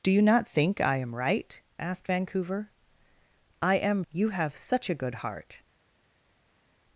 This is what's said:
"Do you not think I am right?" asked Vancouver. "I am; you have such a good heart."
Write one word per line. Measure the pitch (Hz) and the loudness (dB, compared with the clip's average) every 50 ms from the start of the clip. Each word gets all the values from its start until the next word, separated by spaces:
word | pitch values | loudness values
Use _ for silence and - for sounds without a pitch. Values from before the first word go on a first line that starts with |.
| - | 4
"Do | 190 | 4
you | 190 202 208 | 4 6 6
not | 208 220 214 214 | 6 6 4 2
think | - - 156 147 180 202 - | 0 0 2 2 2 2 0
I | - - 135 | 0 0 0
am | 135 127 120 117 | 0 -2 -4 -4
right?" | 120 127 135 190 247 - _ - - _ _ _ | -4 -2 0 -2 -2 -4 _ -16 -18 _ _ _
asked | - - 175 185 - _ | -8 -6 -6 -6 -6 _
Vancouver. | - 185 185 185 - - 190 180 175 190 202 214 - _ _ _ _ _ _ _ _ _ _ _ _ _ _ _ _ _ _ | -2 -2 -2 -2 -2 -4 -4 -4 -2 -6 -6 -6 -10 _ _ _ _ _ _ _ _ _ _ _ _ _ _ _ _ _ _
"I | - 180 196 | 0 2 2
am; | - - 202 208 196 175 _ | 2 2 0 0 0 -2 _
you | - 165 208 220 | -2 -2 0 0
have | 196 175 165 147 - | 0 -2 -2 -2 -2
such | - - - 254 247 - - | -4 0 0 0 0 0 -2
a | 170 | -4
good | 139 131 127 117 - | -2 -4 -6 -6 -6
heart." | - 117 98 82 - _ - - _ _ _ _ _ _ _ _ _ _ _ _ _ _ _ _ _ _ _ _ _ _ _ _ _ _ _ | -8 -8 -8 -8 -12 _ -18 -20 _ _ _ _ _ _ _ _ _ _ _ _ _ _ _ _ _ _ _ _ _ _ _ _ _ _ _